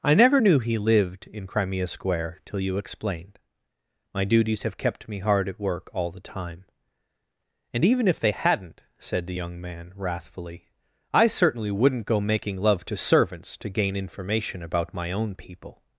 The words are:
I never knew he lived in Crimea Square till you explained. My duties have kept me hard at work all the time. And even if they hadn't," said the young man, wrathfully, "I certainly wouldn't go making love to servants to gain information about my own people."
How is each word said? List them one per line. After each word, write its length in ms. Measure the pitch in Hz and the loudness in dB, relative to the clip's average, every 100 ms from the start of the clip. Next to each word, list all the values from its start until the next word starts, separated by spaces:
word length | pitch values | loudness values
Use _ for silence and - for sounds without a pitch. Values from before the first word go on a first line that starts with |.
I 120 | 139 | 4
never 260 | 160 254 269 | 6 6 6
knew 200 | 220 147 | 6 4
he 180 | 113 113 | 2 0
lived 500 | 104 110 92 95 - | 4 4 4 -4 -12
in 180 | 104 95 | -10 -4
Crimea 400 | 104 95 95 92 | -2 -2 -2 -4
Square 540 | - 95 85 82 82 - | -2 -2 -2 -4 -8 -8
till 140 | 101 | -4
you 180 | 95 92 | -2 -4
explained. 600 | - - 107 85 92 _ _ _ _ _ _ _ _ | -6 -6 -6 -6 -10 _ _ _ _ _ _ _ _
My 100 | 98 | -4
duties 400 | 98 113 110 107 | 4 4 4 0
have 140 | 110 - | -4 -2
kept 320 | 127 - - | -4 -4 -10
me 100 | 101 | -4
hard 300 | 104 101 95 | 2 2 0
at 100 | 95 | -2
work 300 | 101 87 - | -2 -4 -6
all 160 | 101 87 | -4 -4
the 120 | 92 | -6
time. 420 | - 95 87 87 - _ _ _ _ _ _ _ _ _ _ | -10 -8 -8 -10 -20 _ _ _ _ _ _ _ _ _ _
And 100 | 117 | 2
even 240 | 175 247 214 | 2 4 2
if 100 | - | 2
they 140 | 110 | 0
hadn't," 540 | - 175 147 87 - _ _ | 2 0 0 -4 -18 _ _
said 260 | - 98 | -4 -4
the 100 | 87 | -2
young 280 | 90 87 87 | -6 -6 -8
man, 320 | 87 85 87 | -10 -10 -12
wrathfully, 720 | 92 92 87 - - 85 85 _ _ _ _ _ | -6 -4 -4 -8 -12 -10 -12 _ _ _ _ _
"I 160 | 151 226 | 2 2
certainly 420 | - 165 120 107 | 4 2 2 -2
wouldn't 360 | 101 131 127 104 | 2 2 2 0
go 140 | 110 | 0
making 360 | 104 107 107 95 | 2 0 -2 0
love 280 | 104 98 - | 2 2 0
to 100 | 107 | -6
servants 600 | - 160 104 85 - - | 4 4 4 -4 -14 -10
to 100 | 107 | -6
gain 260 | 98 98 | -2 -2
information 680 | 98 95 - 92 113 - 95 | -2 -6 -8 -4 -2 -4 -8
about 300 | 85 85 82 | -2 -2 -2
my 180 | 90 85 | -6 -4
own 240 | 95 110 95 | -2 -2 -6
people." 480 | - 87 78 - _ | -14 -16 -16 -18 _